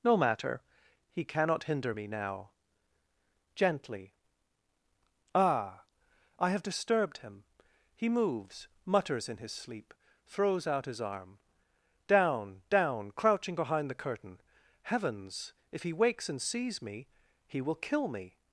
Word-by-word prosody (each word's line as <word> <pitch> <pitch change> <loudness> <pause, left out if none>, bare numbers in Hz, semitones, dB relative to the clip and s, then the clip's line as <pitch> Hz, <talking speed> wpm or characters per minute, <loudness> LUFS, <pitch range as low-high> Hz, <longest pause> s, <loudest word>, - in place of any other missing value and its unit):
No 235 -1 +8
matter, 130 - +2 0.5
he 170 - -3
cannot 160 +1 +1
hinder 135 -6 -1
me 105 -1 -6
now. 100 -2 -6 1.0
Gently! 125 - 0 1.2
Ah! - - +4 0.6
I 180 0 +3
have 205 - 0
disturbed 210 +1 +1
him. 100 0 -17 0.5
He 230 - 0
moves, 125 - 0 0.2
mutters 195 +1 +2
in - - -8
his - - -9
sleep, - - -11 0.3
throws 195 -4 +1
out 140 -3 0
his 120 -3 -7
arm. 100 -2 -7 0.7
Down; 125 - +4
down; 135 - +3
crouching 195 - +3
behind 155 -4 0
the - - -5
curtain. 100 -7 -8 0.4
Heavens! 95 -2 -3 0.2
if - - -7
he 170 -1 -2
wakes 230 +2 +3
and 140 -6 -5
sees 240 - -1
me, 115 +3 -11 0.4
he 135 - -4
will 155 +5 -1
kill 290 - 0
me. 95 - -9
150 Hz, 130 wpm, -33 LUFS, -, 1.2 s, No